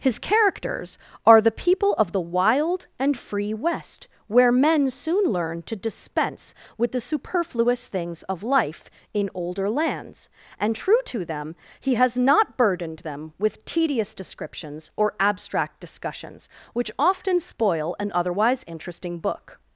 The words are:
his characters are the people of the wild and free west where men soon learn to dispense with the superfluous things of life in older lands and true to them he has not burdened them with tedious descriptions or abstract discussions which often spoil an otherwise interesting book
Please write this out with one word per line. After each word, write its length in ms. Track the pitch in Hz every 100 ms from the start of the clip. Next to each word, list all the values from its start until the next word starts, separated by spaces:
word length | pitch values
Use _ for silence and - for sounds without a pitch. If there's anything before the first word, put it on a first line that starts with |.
his 160 | 262 -
characters 800 | - 440 415 - - - 175 - - - -
are 120 | 226
the 180 | 214 220
people 360 | - 370 403
of 180 | - 175
the 160 | 190 170
wild 600 | 180 190 269 320 359 - _
and 180 | 277
free 380 | 262 - 202 208
west 540 | 214 302 233 - - - _
where 260 | _ 226 247
men 380 | 247 294 320 269
soon 420 | - - 370 370
learn 300 | 185 160 170
to 120 | -
dispense 800 | 165 226 - - - 196 135 - - -
with 160 | - 240
the 100 | 254
superfluous 880 | - 311 - 349 339 233 233 247 -
things 360 | 190 170 170
of 180 | - 175
life 480 | 214 269 156 - - - _
in 160 | 208 202
older 340 | - 175 180 196
lands 580 | 247 320 165 - - - _ - -
and 160 | 214
true 260 | 220 - 480
to 180 | 523 226
them 320 | 170 151 151 175 - -
he 140 | 269
has 220 | 226 254 247
not 400 | 254 330 415 -
burdened 420 | 220 180 165 156
them 300 | 156 143 156 -
with 260 | 208 -
tedious 520 | - 339 320 254 202
descriptions 760 | - 180 - 156 - 151 151 - -
or 160 | 214 -
abstract 600 | 196 196 - 180 156 _
discussions 680 | 170 - 151 - - - - - -
which 180 | - 240 -
often 420 | 320 381 381 359
spoil 560 | - - 220 165 156 -
an 120 | 208
otherwise 500 | 175 175 180 220 262 -
interesting 520 | 165 - 170 180 170
book 420 | 196 - - - _